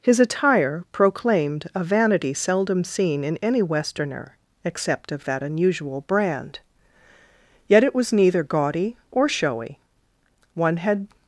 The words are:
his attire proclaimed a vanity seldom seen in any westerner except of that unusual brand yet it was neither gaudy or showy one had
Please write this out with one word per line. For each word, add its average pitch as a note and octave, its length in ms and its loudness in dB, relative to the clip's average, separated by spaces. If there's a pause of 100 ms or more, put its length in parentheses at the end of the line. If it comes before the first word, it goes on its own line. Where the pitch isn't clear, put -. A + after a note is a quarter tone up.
his A#3+ 180 4
attire G3 720 2
proclaimed F#3+ 840 0
a F#3 80 -2
vanity G3 500 0
seldom F#3 500 -2
seen D#3 400 -2
in D#3 140 -4
any A#3 240 0
westerner D3+ 760 -4 (260)
except - 480 -4
of C#3+ 140 -8
that C3+ 180 -4
unusual D3+ 600 -2
brand D#3 600 -2 (1040)
yet G#3+ 160 8
it C#4 120 0
was B3 180 0
neither F#3 300 4
gaudy D#3+ 540 -2 (140)
or C4+ 160 2
showy C3+ 540 -4 (720)
one E3 240 0
had G3+ 320 -2 (200)